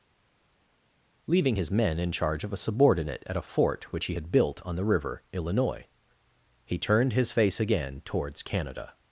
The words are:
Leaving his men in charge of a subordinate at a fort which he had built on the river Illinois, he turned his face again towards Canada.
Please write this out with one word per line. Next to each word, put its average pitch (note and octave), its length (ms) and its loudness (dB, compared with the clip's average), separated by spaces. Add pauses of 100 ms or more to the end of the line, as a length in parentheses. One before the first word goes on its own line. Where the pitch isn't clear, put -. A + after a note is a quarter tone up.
(1300)
Leaving C#3+ 260 4
his F2 160 0
men F#2 280 2
in F2 140 0
charge D#2+ 320 -2
of G2+ 80 -6
a G2 60 -4
subordinate G2+ 680 2
at - 100 -4
a F2 60 -2
fort - 500 -2
which E2+ 140 -4
he F2 80 -4
had E2+ 200 -6
built D2+ 320 2
on E2+ 120 -4
the F#2 80 -2
river D2+ 480 0
Illinois, F2+ 540 -2 (800)
he F2+ 140 -4
turned A2+ 360 2
his B2 180 0
face G#2 280 2
again E2+ 440 -2
towards D2 380 -4
Canada. C2+ 520 -6 (180)